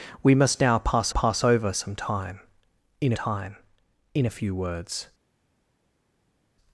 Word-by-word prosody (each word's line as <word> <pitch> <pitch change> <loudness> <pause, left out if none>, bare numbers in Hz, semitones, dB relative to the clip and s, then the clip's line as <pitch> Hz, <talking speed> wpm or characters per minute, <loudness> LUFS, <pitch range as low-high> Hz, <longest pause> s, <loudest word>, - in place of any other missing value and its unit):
We 135 0 +8
must 140 0 +4
now 120 -4 +5
pass 115 -2 0
pass 115 -1 0
over 115 -5 +4
some 100 +2 -4
time 95 -3 -6 0.6
in 135 -5 +2
time 100 -3 -5 0.6
in 140 -5 +2
a 115 - -1
few 100 -1 -5
words. 90 -2 -6
105 Hz, 125 wpm, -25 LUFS, 95-120 Hz, 0.6 s, We